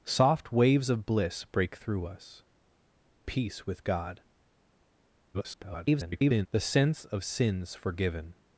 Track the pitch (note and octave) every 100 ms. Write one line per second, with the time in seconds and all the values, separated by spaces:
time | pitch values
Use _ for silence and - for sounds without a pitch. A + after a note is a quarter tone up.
0 | - - C3 D#3 - A#2+ B2 C#3 C3 A#2
1 | G#2 A2 F2 - - G#2 F2+ - - G2
2 | E2+ - - - _ _ _ _ _ _
3 | _ _ - C3 A2 - - F2+ - F2
4 | - - _ _ _ _ _ _ _ _
5 | _ _ _ G2+ - - F#2+ E2+ E2+ D3
6 | E2+ F2+ C#3 A2+ F#2+ A2 - C#3 C#3+ D#3
7 | - G#2 - - A#2 F#2+ F2 - G2 F2
8 | F#2 E2 E2 - _